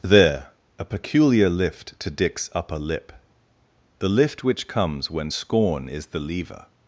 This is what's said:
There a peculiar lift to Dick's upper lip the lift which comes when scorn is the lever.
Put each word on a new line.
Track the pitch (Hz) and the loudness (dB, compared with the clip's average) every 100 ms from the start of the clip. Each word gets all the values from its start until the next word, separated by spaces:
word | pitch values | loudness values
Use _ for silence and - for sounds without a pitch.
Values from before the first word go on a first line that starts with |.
There | - 101 85 69 - _ _ - | 8 8 8 2 -10 _ _ -14
a | |
peculiar | 98 104 - 147 151 117 95 | -8 -8 -2 2 4 6 4
lift | 87 92 - - _ | 2 -2 -4 -20 _
to | 90 | -12
Dick's | 73 87 - - | -2 -4 -2 -8
upper | 90 - 78 | -8 -6 -8
lip | 76 80 - - _ _ _ _ _ _ _ _ | -6 -6 -8 -20 _ _ _ _ _ _ _ _
the | 95 | 0
lift | 104 147 - | 2 2 0
which | 127 120 - | -2 -2 -4
comes | - 90 71 - | -4 -2 -4 -8
when | 80 76 | -8 -6
scorn | - - 113 101 76 64 | -10 -4 0 0 -2 -6
is | 73 - | -12 -10
the | 80 | -8
lever. | 73 87 82 - - _ | -6 -8 -8 -14 -20 _